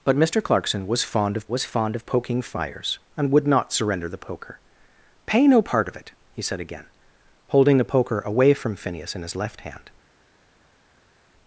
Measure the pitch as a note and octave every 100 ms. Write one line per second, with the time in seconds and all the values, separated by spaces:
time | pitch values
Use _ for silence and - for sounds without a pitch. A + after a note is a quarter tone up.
0 | - C3+ D#3+ A3 - G#2 - G#2 F#2+ A#2+
1 | - A2 G2+ G#2 - B2+ - A#2+ A2 A2
2 | - B2 - A#2+ - F2 D2+ - - -
3 | _ - C#3 C#3+ C#3+ C3+ - - G#2+ F#2
4 | E2+ F#2 - F2 - - _ _ _ _
5 | _ _ - A3 C#4+ B3 - A#2 F#2 D#2+
6 | - _ _ - - F#2 D#2+ D#2 - _
7 | _ _ _ _ _ C#3 C#3 C3+ A#2+ C3
8 | A#2+ G#2+ G#2+ A2 C3+ C#3 - G2+ G2 E2+
9 | D#2+ F#2+ E2+ F#2 G2+ - - - - _
10 | _ _ _ _ _ _ _ _ _ _
11 | _ _ _ _